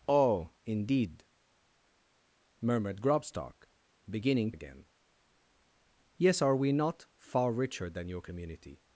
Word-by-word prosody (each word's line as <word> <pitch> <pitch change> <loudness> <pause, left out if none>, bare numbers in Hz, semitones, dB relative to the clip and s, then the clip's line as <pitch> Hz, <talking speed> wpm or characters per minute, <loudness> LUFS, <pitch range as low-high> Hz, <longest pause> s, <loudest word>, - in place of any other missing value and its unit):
Oh, 135 - +5 0.2
indeed!" 110 -3 -1 1.3
murmured 110 -4 -1
Grobstock, 145 +3 -1 0.4
beginning 115 -1 +1
again. 70 - -16 1.3
"Yes 180 0 +5
are 135 -1 +5
we 135 +1 +2
not 155 +4 0
far 125 -2 0
richer 125 -7 -3
than 85 +1 -9
your 90 -1 -8
community? 85 -5 -13
120 Hz, 100 wpm, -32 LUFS, 90-135 Hz, 1.3 s, Oh